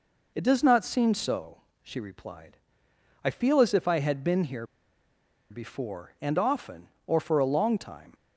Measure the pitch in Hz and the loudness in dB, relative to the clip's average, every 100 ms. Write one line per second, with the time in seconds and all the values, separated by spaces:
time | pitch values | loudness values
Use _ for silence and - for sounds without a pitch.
0 | _ _ _ - 190 262 285 240 - - | _ _ _ -2 2 4 6 4 2 0
1 | 233 208 - 104 82 85 _ _ - 135 | 2 0 -2 -4 -6 -20 _ _ -10 -10
2 | 101 92 104 85 80 _ _ _ _ _ | -10 -12 -16 -16 -20 _ _ _ _ _
3 | _ _ 143 - 247 294 233 196 - 165 | _ _ -6 -2 2 4 4 4 2 0
4 | 147 139 143 180 151 123 117 _ _ _ | 0 -2 0 0 0 -6 -12 _ _ _
5 | _ _ _ _ _ 107 117 - 120 92 | _ _ _ _ _ -14 -12 -8 -8 -10
6 | 85 _ 143 156 226 285 - 85 87 _ | -14 _ -2 0 0 -2 -8 -18 -20 _
7 | - 160 - 151 135 147 220 220 - 76 | -2 -2 2 2 2 0 0 -2 -6 -16
8 | - _ _ | -18 _ _